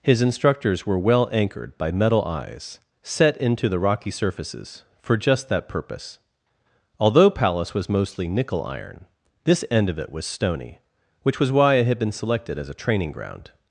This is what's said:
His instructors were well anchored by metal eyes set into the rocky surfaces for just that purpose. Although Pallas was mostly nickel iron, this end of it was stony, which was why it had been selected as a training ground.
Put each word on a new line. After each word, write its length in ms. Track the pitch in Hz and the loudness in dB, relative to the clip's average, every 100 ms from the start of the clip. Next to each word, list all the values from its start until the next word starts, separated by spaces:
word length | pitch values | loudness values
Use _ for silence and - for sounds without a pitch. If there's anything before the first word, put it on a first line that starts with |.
His 220 | - 117 | 4 4
instructors 600 | 123 120 143 135 110 92 | 2 2 0 2 -2 -2
were 120 | - 92 | -2 0
well 320 | 98 120 123 | 2 2 2
anchored 460 | 110 101 - 58 - | 0 -2 -4 -14 -4
by 140 | 80 | -2
metal 340 | 90 110 110 | 2 2 2
eyes 540 | 85 80 58 - - - _ _ | 0 -6 -8 -14 -16 -20 _ _
set 340 | - - 156 - | -14 2 2 2
into 320 | 127 120 113 | -2 0 0
the 100 | 90 | 0
rocky 300 | 98 104 101 | 0 -2 -4
surfaces 760 | - 101 - 78 - - - _ _ | -2 -4 -4 -12 -12 -16 -20 _ _
for 160 | - | -2
just 320 | 113 - 131 - | 0 2 0 0
that 180 | 92 - | -4 -2
purpose. 500 | 85 - - - - _ _ _ _ _ _ _ _ | -8 -8 -12 -14 -20 _ _ _ _ _ _ _ _
Although 300 | 107 123 196 | 4 6 6
Pallas 440 | 196 101 87 85 | 4 0 0 -2
was 140 | 104 92 | -4 0
mostly 400 | 98 98 - 87 | 0 0 -4 -2
nickel 360 | 101 131 87 | -2 -2 -4
iron, 420 | 64 65 95 85 90 _ _ _ | -4 -10 -12 -18 -20 _ _ _
this 200 | - 175 - | 0 0 2
end 200 | 113 98 | 2 2
of 100 | 78 | -2
it 120 | - | -6
was 140 | 78 | -8
stony, 540 | - - 98 78 60 - _ _ _ _ | -10 -4 -2 -2 -8 -16 _ _ _ _
which 180 | 139 - | -4 0
was 120 | 131 | 2
why 240 | 135 139 | 4 4
it 100 | 135 | 4
had 140 | 120 117 | 2 0
been 120 | 107 | -2
selected 460 | - 110 117 - 73 | -2 -4 -4 -4 -8
as 120 | 69 | -8
a 40 | |
training 380 | 73 - 104 80 | -6 0 0 0
ground. 400 | 69 50 50 - _ _ | -6 -12 -14 -18 _ _